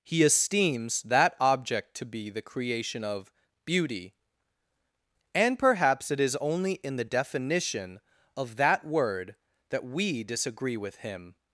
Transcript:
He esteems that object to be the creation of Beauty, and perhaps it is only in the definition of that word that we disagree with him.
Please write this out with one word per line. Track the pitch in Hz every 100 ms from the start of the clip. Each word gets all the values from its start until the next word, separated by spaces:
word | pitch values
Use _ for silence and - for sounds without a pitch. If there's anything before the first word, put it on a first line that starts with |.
He | - 165
esteems | 151 - - 202 185 123 117 -
that | 113 123 170 -
object | 131 131 120 113 -
to | -
be | 123 113 104
the | 104
creation | - 135 123 117 110 120
of | 107 101 95 _ _ _
Beauty, | - 180 156 104 92 _ _ _ _ _ _ _ _ _ _ _ _
and | 175 233 254
perhaps | 269 214 143 135 -
it | 139
is | 139 131
only | 147 170 190 190
in | 139
the | 131
definition | 117 123 135 139 131 175 - 110 92 92 _ _ _
of | - 127 110
that | 143 190 156
word | 156 120 95 92 - _ _ _
that | 135
we | 123 143 208 127
disagree | 107 117 135 113 131 113
with | 101 -
him. | 113 92 90 _ _